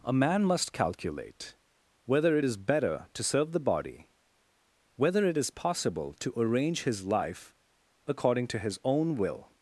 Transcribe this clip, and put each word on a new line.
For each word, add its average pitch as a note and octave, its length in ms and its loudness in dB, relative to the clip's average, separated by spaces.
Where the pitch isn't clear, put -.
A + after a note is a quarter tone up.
A B2 100 -2
man D#3+ 320 4
must F3+ 280 0
calculate, - 840 -4
whether D3+ 280 4
it D3+ 80 4
is B2+ 140 2
better G2 580 0
to A#2+ 100 -8
serve D3+ 280 0
the E3+ 80 -2
body, D#2+ 520 -2
whether F3+ 320 2
it E3 100 2
is C#3 140 0
possible E2+ 680 -4
to - 160 -4
arrange B2 480 0
his G#2+ 200 -2
life F#2 520 -4
according B2 420 0
to A2+ 120 -4
his G2+ 240 -4
own D3+ 320 0
will. F2+ 340 -4